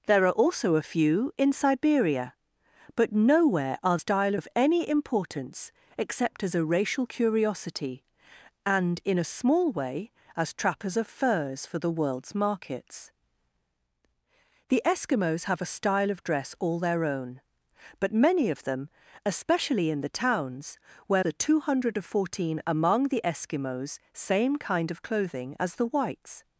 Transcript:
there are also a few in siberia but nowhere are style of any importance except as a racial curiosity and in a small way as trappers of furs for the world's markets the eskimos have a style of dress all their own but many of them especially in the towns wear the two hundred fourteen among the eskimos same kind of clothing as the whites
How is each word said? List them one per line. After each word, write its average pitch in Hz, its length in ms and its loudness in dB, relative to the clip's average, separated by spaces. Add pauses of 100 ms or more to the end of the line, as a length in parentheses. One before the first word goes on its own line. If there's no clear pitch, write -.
there 196 180 6
are 180 80 4
also 226 420 2
a 156 60 2
few 165 560 2
in 277 160 4
siberia 262 800 2 (640)
but - 180 2
nowhere 214 720 4
are 175 160 2
style 202 380 0
of - 180 -6
any 311 340 2
importance 202 840 -2 (260)
except - 460 -4
as 185 120 -2
a 165 100 2
racial 202 420 0
curiosity 214 960 -2 (600)
and 180 400 2
in 196 120 2
a 170 160 0
small 320 380 2
way 151 400 -6 (240)
as 165 180 -2
trappers 190 440 -2
of 226 100 -2
furs 156 580 -2
for - 140 -6
the 170 120 -2
world's 143 440 -2
markets - 760 -4 (1500)
the 254 180 2
eskimos 202 600 0
have 185 160 -2
a 180 120 -4
style 196 380 0
of 180 140 -6
dress 143 340 -2
all 170 200 -2
their 170 260 0
own 131 340 -4 (600)
but 196 120 -2
many 277 360 4
of - 160 -4
them 135 240 -4 (360)
especially 214 640 0
in 151 120 -2
the 143 100 -4
towns 147 680 -4 (300)
wear 190 160 2
the 220 120 0
two 311 260 2
hundred 247 460 0
fourteen 175 640 -2
among 170 400 2
the 254 160 -2
eskimos 139 760 -4 (160)
same 247 440 0
kind 170 340 -2
of 170 100 -8
clothing 156 580 -4
as 180 160 -2
the 240 120 0
whites - 560 -6 (180)